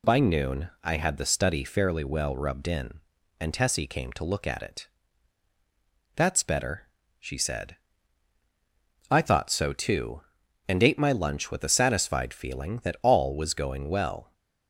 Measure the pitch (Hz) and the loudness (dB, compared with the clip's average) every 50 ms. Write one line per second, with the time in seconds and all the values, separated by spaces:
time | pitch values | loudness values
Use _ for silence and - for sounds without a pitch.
0 | - - 117 139 143 101 82 76 69 65 67 67 82 92 - _ - 85 82 76 | 4 6 6 6 6 4 4 4 2 0 -2 -4 -6 -8 -12 _ -4 -2 -2 0
1 | 76 80 73 - 69 - - - 98 92 82 71 65 - - 104 98 92 85 80 | 0 -2 -2 -2 -2 -2 2 2 2 2 2 0 -4 -2 0 0 2 2 2 0
2 | 73 67 76 78 73 71 65 65 71 71 65 67 71 85 85 76 64 - - 76 | -2 -2 -2 -2 0 -2 -2 -2 -2 -2 -4 -2 -2 -2 -2 -2 -4 -6 -12 -18
3 | _ _ _ _ _ _ _ _ 82 80 - - 127 127 - - 76 - - - | _ _ _ _ _ _ _ _ -4 -4 0 0 0 0 0 -2 -4 -6 -6 -8
4 | 64 62 - - 78 85 98 104 - 76 64 - - - - - - _ _ _ | -8 -8 -8 -6 -4 -4 -4 -2 -2 -6 -6 -6 -8 -12 -14 -18 -20 _ _ _
5 | _ _ _ _ _ _ _ _ _ _ _ _ _ _ _ _ _ _ _ _ | _ _ _ _ _ _ _ _ _ _ _ _ _ _ _ _ _ _ _ _
6 | _ _ _ - 165 185 - - - - 78 69 64 62 78 - - _ _ _ | _ _ _ 2 2 2 2 0 0 0 -2 -2 -2 -4 -8 -8 -12 _ _ _
7 | _ _ _ _ - - 147 131 - - 120 - 50 - - _ _ _ _ _ | _ _ _ _ -12 -12 -4 -4 -4 -4 -4 -6 -8 -12 -16 _ _ _ _ _
8 | _ _ _ _ _ _ _ _ _ _ _ _ _ _ _ _ _ _ _ _ | _ _ _ _ _ _ _ _ _ _ _ _ _ _ _ _ _ _ _ _
9 | _ _ 147 131 127 - - 73 - - - - - 73 67 - - - 104 76 | _ _ 2 2 6 6 4 4 4 0 -2 0 0 0 -2 -2 0 0 0 0
10 | 58 57 57 76 _ _ _ _ _ _ _ _ _ - 92 92 113 143 - - | 0 -4 -8 -12 _ _ _ _ _ _ _ _ _ -2 2 6 6 4 4 4
11 | 147 143 135 104 82 71 71 73 - - - - - - - - 127 131 117 90 | 0 0 2 0 0 -2 -2 -4 -6 -6 -6 -6 0 0 2 4 4 4 4 0
12 | - - - 64 64 62 - - - 64 65 65 71 85 110 123 _ 87 - - | 0 0 -2 -2 -2 -4 -8 -10 -8 -8 -6 -6 -6 -6 -8 -4 _ -6 -6 2
13 | - 123 127 90 67 67 69 73 78 76 - - 73 67 65 69 69 76 87 101 | 4 6 6 6 4 0 -2 -4 -4 -4 -2 -4 -4 -4 -4 -6 -4 -2 -2 0
14 | 92 64 50 - - _ _ _ _ _ _ _ _ | 0 -2 -4 -8 -14 _ _ _ _ _ _ _ _